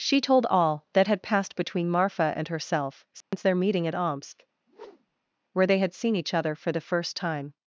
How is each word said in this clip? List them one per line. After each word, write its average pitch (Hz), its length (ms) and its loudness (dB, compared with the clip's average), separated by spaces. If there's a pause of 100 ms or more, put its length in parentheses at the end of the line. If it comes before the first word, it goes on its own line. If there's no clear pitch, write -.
She 277 160 2
told 262 280 4
all 160 460 2
that 190 160 4
had 208 140 0
passed 196 340 -2
between 175 340 -2
Marfa 175 440 0
and 156 140 -6
herself 151 640 -4
since - 320 -10
their 185 140 2
meeting 180 320 0
at 160 80 -4
Omsk, 160 500 -6 (1080)
where 185 140 2
they 190 100 4
had 190 160 0
seen 226 240 -2
each - 160 -4
other 160 220 -2
for 165 180 -4
the 160 80 -2
first 170 340 -4
time. 147 380 -6 (240)